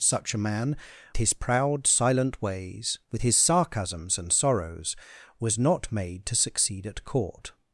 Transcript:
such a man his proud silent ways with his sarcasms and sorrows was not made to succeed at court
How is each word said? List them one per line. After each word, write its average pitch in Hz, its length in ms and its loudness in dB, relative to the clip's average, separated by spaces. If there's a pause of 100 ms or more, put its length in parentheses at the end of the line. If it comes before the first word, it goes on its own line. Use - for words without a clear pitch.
such - 320 0
a 110 60 -2
man 107 380 -2 (400)
his 113 160 2
proud 135 540 0
silent 127 560 2
ways 95 560 -6 (120)
with 113 120 -4
his 120 160 4
sarcasms 95 800 0
and 90 160 -4
sorrows 85 640 0 (420)
was 110 200 0
not 151 340 2
made 92 340 -4
to - 80 -2
succeed 101 520 -2
at - 180 -10
court - 480 -4 (200)